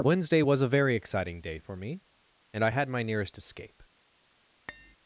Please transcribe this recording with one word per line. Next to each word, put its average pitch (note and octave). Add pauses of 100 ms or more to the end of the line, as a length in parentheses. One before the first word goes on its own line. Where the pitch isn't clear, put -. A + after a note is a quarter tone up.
Wednesday E3+
was C#3+
a C3
very C3+
exciting F2+
day D#2+
for G2
me, A2+ (520)
and G#2+
I A2
had C3
my B2
nearest A2
escape. - (1200)